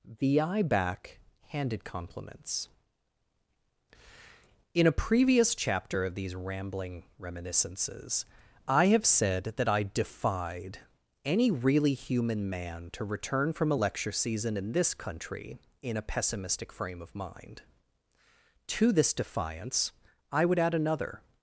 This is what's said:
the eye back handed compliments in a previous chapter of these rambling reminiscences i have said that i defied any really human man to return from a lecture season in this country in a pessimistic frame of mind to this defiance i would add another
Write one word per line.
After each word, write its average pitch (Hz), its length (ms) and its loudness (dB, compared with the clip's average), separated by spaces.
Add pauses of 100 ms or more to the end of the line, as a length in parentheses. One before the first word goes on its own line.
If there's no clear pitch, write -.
the 135 380 2
eye 185 220 0
back 101 560 -2 (300)
handed 135 340 -4
compliments - 840 -8 (2000)
in 170 140 6
a 160 40 8
previous 240 640 4
chapter 95 520 -2
of 90 100 -4
these 95 180 -4
rambling 95 720 -6 (160)
reminiscences 87 1040 -4 (420)
i 147 200 6
have 220 180 4
said 95 520 4
that 117 120 2
i 107 140 2
defied 92 960 -4 (440)
any 214 280 2
really 139 420 4
human 117 560 0
man 85 440 -6
to - 100 -8
return 131 500 -2
from 151 180 0
a 147 40 4
lecture 107 400 0
season 110 420 -2
in 101 160 -4
this 165 220 0
country 98 680 -10 (220)
in 117 160 -4
a 107 40 -2
pessimistic - 680 -4
frame 90 300 -8
of 85 120 -14
mind - 500 -12 (1040)
to 233 260 2
this 156 200 4
defiance 87 760 -4 (400)
i 156 140 2
would 175 140 2
add 165 140 0
another 156 480 -2 (220)